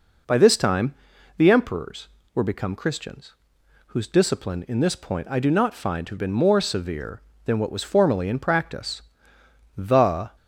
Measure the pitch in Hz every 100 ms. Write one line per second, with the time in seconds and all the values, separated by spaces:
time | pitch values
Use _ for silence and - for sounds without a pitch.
0 | _ _ - 123 214 - 110 92 123 -
1 | _ _ _ - 160 240 - 87 - -
2 | - _ _ - 101 98 98 98 165 143
3 | - - - _ _ _ _ _ _ 123
4 | 107 180 196 - - 90 - 117 175 -
5 | - 90 - 131 139 170 233 - 101 85
6 | 85 98 98 101 180 208 - 98 90 76
7 | 57 - _ _ - 113 107 101 - 202
8 | 185 98 90 127 - 165 - - - -
9 | - _ _ _ _ _ _ - 98 131
10 | 113 82 113 _